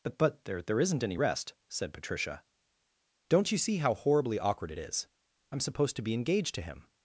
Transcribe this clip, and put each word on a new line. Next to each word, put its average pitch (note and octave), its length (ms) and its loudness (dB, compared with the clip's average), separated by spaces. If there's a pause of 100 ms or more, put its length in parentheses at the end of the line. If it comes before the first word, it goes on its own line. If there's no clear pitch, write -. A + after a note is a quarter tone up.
But - 140 -6
but - 280 2
there F2+ 160 -4
there G#2+ 180 0
isn't D#3 240 2
any F#2+ 140 -2
rest," E2+ 400 -2 (140)
said - 260 -8
Patricia." D#2+ 500 -8 (840)
Don't F#3 220 4
you G#3+ 60 0
see G#3+ 200 0
how C#3 160 2
horribly C3+ 460 4
awkward F#2+ 320 0
it D#2 80 -6
is? - 300 -6 (440)
I'm C#3+ 80 -4
supposed C#3+ 360 0
to B2+ 60 -2
be A2 120 -2
engaged D#3+ 420 0
to - 60 -4
him." D2 260 -10 (160)